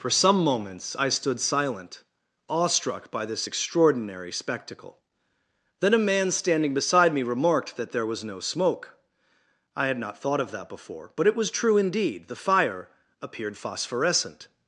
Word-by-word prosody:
For 125 Hz, -, -4 dB
some 190 Hz, -, +6 dB
moments 105 Hz, -, -2 dB
I 140 Hz, 0 st, +1 dB
stood 130 Hz, -1 st, 0 dB
silent, 130 Hz, -8 st, -2 dB, 0.5 s
awestruck 170 Hz, +1 st, 0 dB
by 110 Hz, -, -5 dB
this 110 Hz, -, -3 dB
extraordinary 110 Hz, -, +1 dB
spectacle. -, -, -8 dB, 0.8 s
Then 195 Hz, +4 st, +3 dB
a 220 Hz, -2 st, +5 dB
man 195 Hz, -1 st, +2 dB
standing 165 Hz, -6 st, +1 dB
beside 170 Hz, +4 st, +5 dB
me 140 Hz, -3 st, 0 dB
remarked 125 Hz, +8 st, 0 dB
that 120 Hz, -2 st, -7 dB
there 115 Hz, -, -2 dB
was 110 Hz, -1 st, -5 dB
no 100 Hz, -4 st, -10 dB
smoke. -, -, -2 dB, 0.8 s
I 140 Hz, -, 0 dB
had 130 Hz, -2 st, -1 dB
not 120 Hz, -, -8 dB
thought 140 Hz, +1 st, -2 dB
of -, -, -3 dB
that -, -, -10 dB
before, -, -, -14 dB
but 160 Hz, -, +2 dB
it 215 Hz, -, +5 dB
was 225 Hz, -3 st, -1 dB
true 225 Hz, -3 st, +3 dB
indeed, 205 Hz, +1 st, -1 dB
the -, -, -10 dB
fire 185 Hz, -, +1 dB, 0.3 s
appeared 105 Hz, -3 st, -8 dB
phosphorescent. -, -, -1 dB
140 Hz, 160 wpm, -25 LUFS, 115-185 Hz, 0.8 s, some